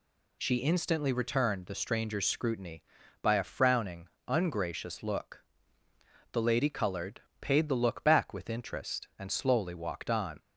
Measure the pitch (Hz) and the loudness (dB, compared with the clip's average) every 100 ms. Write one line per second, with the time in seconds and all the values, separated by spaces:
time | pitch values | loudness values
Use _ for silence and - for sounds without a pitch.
0 | _ _ _ _ - 123 131 175 - 160 | _ _ _ _ 0 2 2 2 2 0
1 | 143 123 - 139 120 95 90 98 - 113 | 2 0 0 2 2 0 -4 -8 -2 0
2 | 110 104 - - 117 110 92 80 _ _ | 0 0 -2 0 0 -2 -6 -10 _ _
3 | - _ 110 107 92 - 131 123 101 85 | -20 _ 2 2 0 2 4 4 0 -8
4 | 82 _ - 139 180 107 87 82 87 - | -14 _ -2 0 0 0 -2 -2 -8 -6
5 | 107 98 - - _ _ _ _ _ _ | -2 -2 -4 -20 _ _ _ _ _ _
6 | _ - _ 120 113 117 147 - 104 92 | _ -20 _ 0 2 2 2 0 0 0
7 | 92 - _ _ - 143 151 127 120 - | -6 -10 _ _ 0 2 2 2 2 2
8 | - 151 - 95 - 117 - 73 - - | 4 4 2 -8 -6 -6 -6 -8 -6 -10
9 | - - 95 - 131 123 90 87 82 73 | -12 -10 -6 -2 2 2 0 -4 -6 -6
10 | - 113 90 78 _ | -2 -2 -2 -8 _